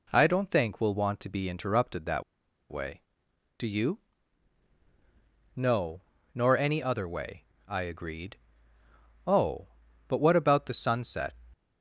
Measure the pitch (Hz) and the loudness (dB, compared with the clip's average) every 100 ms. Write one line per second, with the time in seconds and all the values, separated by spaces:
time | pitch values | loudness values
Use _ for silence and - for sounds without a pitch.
0 | _ 120 156 185 196 160 113 - 110 101 | _ 4 4 2 2 0 0 0 -2 0
1 | 101 101 101 98 92 90 101 110 123 90 | -2 -2 -6 -4 -4 -6 0 0 0 -6
2 | 80 76 - _ _ _ _ 73 67 - | -4 -6 -6 _ _ _ _ -8 -8 -10
3 | _ _ _ _ _ _ 113 101 120 208 | _ _ _ _ _ _ -4 0 -2 -4
4 | _ _ _ _ _ _ _ _ _ _ | _ _ _ _ _ _ _ _ _ _
5 | _ _ _ _ _ - 127 113 85 85 | _ _ _ _ _ -2 0 2 0 -8
6 | _ _ _ 120 123 127 143 156 127 110 | _ _ _ 0 2 4 2 0 -2 -4
7 | 90 82 65 - _ _ - 98 87 85 | -4 -6 -8 -12 _ _ -8 -6 -4 -6
8 | 85 80 95 - _ _ _ _ _ - | -8 -8 -12 -14 _ _ _ _ _ -20
9 | _ _ - 190 92 65 - _ _ _ | _ _ 0 2 2 -4 -12 _ _ _
10 | _ 127 151 175 151 143 - 120 131 117 | _ 2 4 6 4 2 2 -2 0 0
11 | 120 - 71 - - - _ _ | -2 -4 -4 -8 -20 -20 _ _